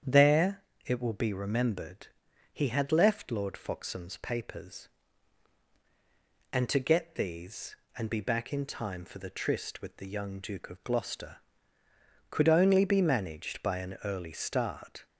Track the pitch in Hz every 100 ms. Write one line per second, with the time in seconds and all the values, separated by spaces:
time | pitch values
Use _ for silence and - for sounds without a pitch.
0 | 135 143 147 151 185 196 _ _ - 123
1 | 120 104 113 95 101 113 123 95 80 -
2 | - _ _ _ _ - 139 127 139 160
3 | 208 - - 110 101 - - 90 - 98
4 | 87 - - 120 - 87 90 - - _
5 | _ _ _ _ _ _ _ _ _ _
6 | _ _ _ _ _ 127 123 139 127 165
7 | - - 98 85 90 - - - _ -
8 | 110 110 101 117 - 143 139 - 107 90
9 | 87 98 92 - - 104 - - - -
10 | 98 104 101 98 95 98 - 90 - 120
11 | - - 76 - _ _ _ _ _ _
12 | _ _ _ - 156 160 190 190 190 196
13 | 175 123 90 78 - - 104 92 92 98
14 | 101 95 82 80 - 131 113 73 - -
15 | -